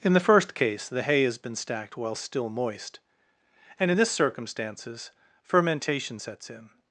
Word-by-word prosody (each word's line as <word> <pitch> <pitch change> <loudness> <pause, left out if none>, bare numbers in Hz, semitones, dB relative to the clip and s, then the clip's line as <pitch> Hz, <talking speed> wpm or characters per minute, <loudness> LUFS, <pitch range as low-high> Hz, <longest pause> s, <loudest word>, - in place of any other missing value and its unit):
In 190 -3 +4
the 180 - +8
first 205 +1 +5
case 105 -2 -1
the 125 0 -3
hay 145 -1 +4
has 120 -3 0
been 120 -1 -11
stacked 110 -2 -7
while 110 -2 -5
still 120 -1 -5
moist, 110 -2 -6 0.8
and 185 -2 +3
in 175 - +3
this 230 0 +4
circumstances 115 0 -4 0.3
fermentation 150 - 0
sets - - -12
in. 110 -1 -17
125 Hz, 165 wpm, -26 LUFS, 110-160 Hz, 0.8 s, the